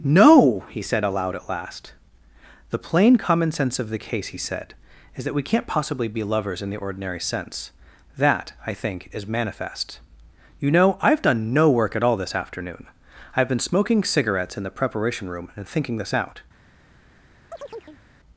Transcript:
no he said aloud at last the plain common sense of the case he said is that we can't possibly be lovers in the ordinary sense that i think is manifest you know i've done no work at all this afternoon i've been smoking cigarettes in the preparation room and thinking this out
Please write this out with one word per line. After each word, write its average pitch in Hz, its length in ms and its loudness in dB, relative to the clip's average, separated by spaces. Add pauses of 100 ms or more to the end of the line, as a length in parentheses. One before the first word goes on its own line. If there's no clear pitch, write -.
no 156 640 8
he 110 140 -8
said 104 240 0
aloud 95 320 -2
at - 140 -10
last 90 420 -8 (800)
the - 80 -4
plain 214 400 4
common 165 340 0
sense 131 280 -2
of 110 100 -4
the 110 80 -4
case 104 300 -6
he 139 100 -12
said - 360 -8 (440)
is 123 80 -8
that 131 80 -4
we 143 100 0
can't - 240 -2
possibly 131 400 -2
be 107 160 -4
lovers 101 380 -2
in 98 80 -4
the 104 80 -6
ordinary 95 420 -6
sense - 520 -8 (440)
that 135 380 -2 (120)
i 110 80 -6
think 95 380 -6
is 101 160 -8
manifest 110 720 -6 (580)
you 139 140 0
know 185 300 4
i've 277 200 2
done 113 300 0
no 151 180 4
work 113 280 2
at 107 60 0
all 120 120 4
this 95 200 -6
afternoon 87 520 -8 (480)
i've 127 140 2
been 123 100 0
smoking 202 460 0
cigarettes 101 500 -2
in 104 80 -8
the 95 80 -6
preparation 113 580 -4
room 87 280 -10
and 101 100 -12
thinking 131 300 -4
this 107 180 -6
out - 300 -4 (1900)